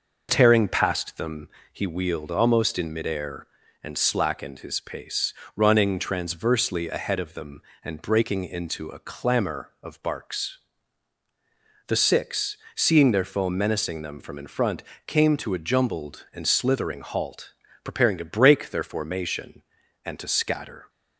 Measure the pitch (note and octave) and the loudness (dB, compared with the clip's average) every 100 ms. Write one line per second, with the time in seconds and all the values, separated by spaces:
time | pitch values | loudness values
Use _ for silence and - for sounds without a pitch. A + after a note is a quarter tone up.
0 | _ _ - - B2 A#2 G#2 - F2+ - | _ _ -4 6 8 8 4 0 0 -2
1 | - - E2 D#2 D2+ - _ - F#2+ E2 | -6 -8 -6 -6 -10 -18 _ -6 -4 0
2 | F#2 E2 D#2 F2 A#2 A#2 A2 - E2 D#2+ | 0 -2 -2 2 4 4 2 -2 -4 -4
3 | D#2+ D#2 D2 C2+ - _ _ _ D2+ D2 | -4 -4 -6 -10 -16 _ _ _ -10 -2
4 | - G2 D#2+ D2+ C#2+ C2+ D2 - - D2+ | -2 2 0 -2 -8 -12 -8 -8 -8 -12
5 | D#2+ - - - - - G#2+ G#2+ G2+ F#2 | -8 -6 -6 -8 -16 2 4 6 4 0
6 | - F#2 F2 E2+ A2+ B2 - F2 E2 D#2 | -2 -4 -4 -4 0 0 0 -4 -4 -6
7 | - F#2 E2+ - D2 C#2+ _ - - D#2 | -4 -4 -4 -8 -12 -14 _ -12 -10 -8
8 | - A2 A2+ G2 F2+ F2+ E2+ - D#2+ C#2+ | 2 2 2 -2 -4 -6 -6 -6 -8 -12
9 | - - B2 B2 F#2 C#2 - _ E2 D2 | -16 -4 0 2 0 -4 -12 _ -16 -6
10 | E2+ D2 - - - - _ _ _ _ | -6 -6 -8 -10 -10 -12 _ _ _ _
11 | _ _ _ _ _ _ _ _ - A2 | _ _ _ _ _ _ _ _ -2 0
12 | - D3+ - - - - - - - D#3+ | 4 2 2 -6 -6 -10 -14 -4 4 6
13 | C3+ G2+ F#2 G2+ F#2 F2+ G#2 G#2+ - D#2+ | 6 4 0 -2 0 2 0 0 -2 -6
14 | D2+ D2 D#2 D2 C#2+ - B2 F2 - - | -8 -12 -12 -12 -10 -2 0 -2 -10 -20
15 | - D#3 D#3 D3+ - F#2 D#2+ B2+ B2+ E2+ | -2 4 4 4 0 -4 0 0 2 -2
16 | D2 - - F2 D#2+ - B2 B2+ F2 C#2+ | -6 -12 -16 -8 -2 0 2 0 -2 -6
17 | - F#2+ D2 - - _ _ - - - | -6 -4 -4 -8 -20 _ _ -14 -12 2
18 | A#2+ F2+ E2 G#2 C3 D3 - E2+ D#2+ E2+ | 2 2 -4 6 8 8 2 -6 -4 -6
19 | D#2 F#2 F2 - - - _ _ _ _ | -4 -4 -4 -6 -10 -20 _ _ _ _
20 | - D2+ - - - D#2 C#2+ D2 - _ | -10 -8 -4 -4 -2 -6 -6 -16 -20 _
21 | _ | _